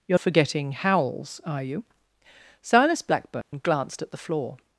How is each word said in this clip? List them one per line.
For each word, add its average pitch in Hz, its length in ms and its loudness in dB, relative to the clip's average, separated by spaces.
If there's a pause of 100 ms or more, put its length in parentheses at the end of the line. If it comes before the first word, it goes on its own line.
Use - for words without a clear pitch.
You're 180 120 4
forgetting 147 540 2
Howells, 151 720 -2
are 147 180 -6
you?" 139 220 -8 (760)
Silas 285 400 4
Blackburn 135 600 -4
glanced 143 380 -2
at - 120 -10
the - 40 -12
floor. 135 400 -6 (220)